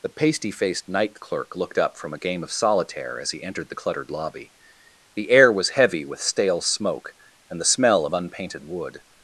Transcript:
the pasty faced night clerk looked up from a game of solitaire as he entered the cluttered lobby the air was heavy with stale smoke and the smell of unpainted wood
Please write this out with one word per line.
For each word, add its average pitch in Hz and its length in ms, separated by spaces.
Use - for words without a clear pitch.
the - 80
pasty 156 400
faced 95 380
night 101 320
clerk - 360
looked 90 220
up 82 180
from 76 180
a 76 40
game 90 260
of 78 80
solitaire 80 680
as 71 120
he 78 120
entered 87 260
the - 60
cluttered - 360
lobby 78 440
the 104 140
air 127 220
was 95 180
heavy 90 360
with 69 160
stale 92 400
smoke - 540
and 87 100
the 82 60
smell 107 400
of 76 80
unpainted 87 500
wood 78 380